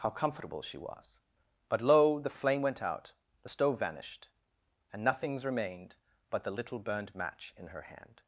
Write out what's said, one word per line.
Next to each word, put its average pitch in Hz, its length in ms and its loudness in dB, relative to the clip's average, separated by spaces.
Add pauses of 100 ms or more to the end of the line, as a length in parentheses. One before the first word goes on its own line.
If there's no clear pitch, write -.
How 110 80 0
comfortable 87 540 -4
she - 160 -12
was! - 400 -12 (500)
But 113 100 2
lo! 151 400 8
the 147 120 -4
flame 139 320 2
went 135 180 0
out, 90 320 -4 (300)
the - 60 -12
stove 139 340 2
vanished, - 480 -6 (640)
and 107 100 -8
nothings 131 420 0
remained 98 520 -4 (340)
but 104 140 -2
the 98 80 -2
little 120 260 -6
burned 104 380 -4
match - 400 -8
in 92 100 -14
her 80 160 -10
hand. - 320 -18 (120)